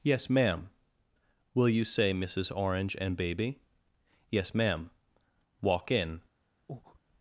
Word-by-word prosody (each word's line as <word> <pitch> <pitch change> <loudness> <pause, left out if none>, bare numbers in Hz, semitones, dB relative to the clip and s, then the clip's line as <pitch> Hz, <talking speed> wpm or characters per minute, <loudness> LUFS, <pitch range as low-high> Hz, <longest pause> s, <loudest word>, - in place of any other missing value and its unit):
'Yes, 135 -4 +2
ma'am.' 130 -2 +3 0.8
'Will 125 -1 +5
you 115 0 +3
say 100 -3 +3
Missus 95 0 -2
Orange 95 0 -1
and 95 -1 -2
baby?' 95 +10 -3 0.7
'Yes, 100 -3 -1
ma'am. 95 -8 +1 0.7
Walk 90 -2 +1
in. 80 0 0
95 Hz, 110 wpm, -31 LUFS, 90-115 Hz, 0.8 s, Will